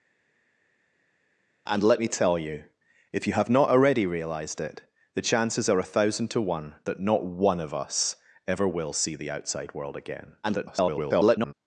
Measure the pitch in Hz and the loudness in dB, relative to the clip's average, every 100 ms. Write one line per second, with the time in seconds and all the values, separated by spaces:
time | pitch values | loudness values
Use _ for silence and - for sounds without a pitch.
0 | _ _ _ _ _ _ _ _ _ _ | _ _ _ _ _ _ _ _ _ _
1 | _ _ _ _ _ _ - 104 104 117 | _ _ _ _ _ _ -4 2 4 4
2 | 113 - 98 87 78 76 - _ _ _ | 2 2 2 2 -2 -8 -12 _ _ _
3 | _ 101 107 98 104 127 143 127 139 123 | _ -4 -2 0 2 4 6 6 4 4
4 | 95 85 80 78 78 - 80 - _ _ | 0 -2 -4 -6 -8 -6 -8 -8 _ _
5 | _ - - 120 113 123 113 95 90 110 | _ -6 0 0 2 0 2 0 2 2
6 | 104 104 113 123 98 82 76 - - - | 2 0 -4 -2 -2 -4 -6 -10 -8 -4
7 | 98 107 92 87 98 87 78 73 67 - | 0 0 -2 2 2 2 -4 -6 -6 -4
8 | - - _ _ - 92 98 85 76 71 | -4 -6 _ _ -6 -2 0 -2 -4 -4
9 | - 73 73 73 - 71 76 78 71 71 | -4 -6 -8 -8 -6 -8 -8 -8 -8 -8
10 | 73 69 - - 107 98 - - 90 73 | -10 -12 -14 -8 -4 -4 -4 0 0 0
11 | 73 92 107 113 113 - | 0 4 4 4 0 -6